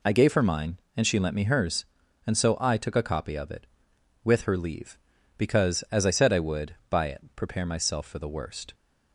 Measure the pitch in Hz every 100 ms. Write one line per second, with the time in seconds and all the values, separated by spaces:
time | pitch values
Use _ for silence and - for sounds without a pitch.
0 | 101 104 143 - 107 76 80 90 _ -
1 | 110 107 92 98 101 143 85 - - _
2 | _ _ - 110 117 107 127 110 - 120
3 | - 80 - 73 71 - - _ _ _
4 | _ _ 110 117 - 92 85 76 - -
5 | _ _ _ - 107 107 92 87 - 110
6 | 95 - 135 92 78 76 76 - _ 87
7 | 76 67 147 - - 92 87 82 - 76
8 | - - 76 76 60 - - - _ _
9 | _